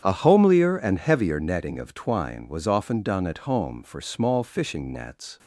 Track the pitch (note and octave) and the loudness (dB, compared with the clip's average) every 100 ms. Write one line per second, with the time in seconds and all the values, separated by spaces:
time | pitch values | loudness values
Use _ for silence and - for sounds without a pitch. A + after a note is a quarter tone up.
0 | F#2+ F#2+ D3+ G3+ G3+ F3 F3 F#3 G#2+ F#2 | 0 4 6 8 8 6 4 0 0 0
1 | D#3 D3+ F#2+ D2+ D#2 F2+ D2+ B1+ B1 - | 2 0 2 -2 -2 -4 -4 -10 -12 -8
2 | - A2 C2+ A#1 A#1 D#2+ F2+ G2+ - A2+ | -4 -4 -4 -10 -10 -4 0 0 0 -4
3 | G2+ G2 F2+ D#2+ - B2+ D2 A#1+ - D2 | -2 -2 -2 -4 -4 -2 -2 -8 -12 -12
4 | - - A#2 B2+ A#2+ - D#3 D#2+ C#2 B1+ | -12 -2 0 0 -2 -6 -6 -6 -8 -10
5 | A#2+ - - - | -12 -16 -18 -18